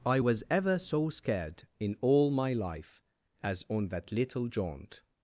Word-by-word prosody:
I 130 Hz, +2 st, +4 dB
was 120 Hz, -5 st, +3 dB
ever 190 Hz, -1 st, +3 dB
so 155 Hz, -3 st, 0 dB
scared 95 Hz, -, -3 dB
in 105 Hz, 0 st, -2 dB
all 140 Hz, +3 st, +6 dB
my 130 Hz, -1 st, +1 dB
life 90 Hz, -9 st, -6 dB, 0.4 s
as 95 Hz, -3 st, -2 dB
on 105 Hz, -3 st, -1 dB
that 90 Hz, +3 st, -7 dB
little 125 Hz, +2 st, -1 dB
jaunt. 95 Hz, -, -6 dB
120 Hz, 160 wpm, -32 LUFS, 100-135 Hz, 0.4 s, all